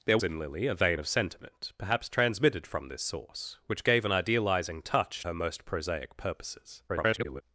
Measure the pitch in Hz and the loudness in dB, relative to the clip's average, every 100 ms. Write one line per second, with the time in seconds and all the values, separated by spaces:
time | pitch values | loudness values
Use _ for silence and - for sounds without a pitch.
0 | - 110 95 80 76 76 131 92 90 80 | 4 4 2 -2 -4 -2 -2 2 2 2
1 | 78 127 92 - - _ - - 95 117 | 0 0 0 -4 -18 _ -16 -10 -2 -2
2 | - - 120 110 147 - - 80 67 65 | 0 2 2 4 2 2 -6 -8 -6 -8
3 | - 78 - - - - - 107 - 120 | -6 -8 -10 -12 -14 -14 -6 0 4 4
4 | 107 95 90 117 104 92 85 80 - 135 | 4 2 4 2 4 2 0 -8 0 0
5 | - - 87 85 85 - - 87 78 78 | 0 -4 -6 -2 -2 -4 -6 -4 -2 -4
6 | 64 - 95 82 - - - - _ 85 | -6 -6 -6 -6 -10 -14 -16 -20 _ 0
7 | 110 110 73 65 _ | 2 0 -4 -8 _